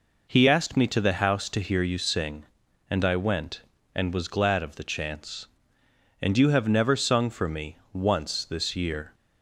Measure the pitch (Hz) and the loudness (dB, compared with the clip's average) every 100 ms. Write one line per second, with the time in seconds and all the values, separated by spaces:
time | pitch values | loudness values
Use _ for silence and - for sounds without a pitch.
0 | _ _ _ 127 127 156 - - 120 117 | _ _ _ 6 6 6 2 0 2 2
1 | 101 92 98 101 - 110 90 92 90 90 | 0 2 0 0 -4 -6 -2 0 0 -2
2 | - 87 78 76 - _ _ _ _ 98 | -2 -4 -4 -8 -16 _ _ _ _ 0
3 | 92 90 101 92 78 - _ _ _ - | 2 0 0 -2 -4 -14 _ _ _ -4
4 | 92 90 87 101 101 95 78 - - - | -2 -2 -4 0 2 0 -2 -10 -10 -8
5 | 76 76 - - - _ _ _ _ _ | -6 -8 -12 -14 -16 _ _ _ _ _
6 | _ _ 95 104 143 143 110 110 113 135 | _ _ 0 4 4 4 4 2 2 0
7 | - 120 120 - 85 78 76 - _ 95 | 2 0 0 -4 -4 -4 -8 -14 _ -2
8 | 98 90 78 - - 82 - 90 85 76 | 0 0 -2 -8 -6 -6 -4 -4 -4 -4
9 | 78 _ _ _ | -10 _ _ _